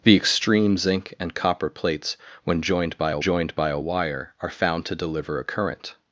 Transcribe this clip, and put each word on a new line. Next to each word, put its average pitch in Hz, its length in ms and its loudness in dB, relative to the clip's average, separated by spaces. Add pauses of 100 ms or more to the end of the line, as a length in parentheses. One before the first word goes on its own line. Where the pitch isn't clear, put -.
The 107 120 10
extreme 104 600 2
zinc 95 420 0
and 87 160 -6
copper 87 340 0
plates, - 480 -4 (260)
when 82 200 0
joined 87 340 0
by 78 140 0
a 76 120 -2
joined 87 340 0
by 78 140 0
a 73 100 -2
wire, 78 640 -4
are 80 100 -6
found 85 360 -2
to 92 100 -6
deliver 78 420 -4
a 71 60 -6
current. - 500 -6 (180)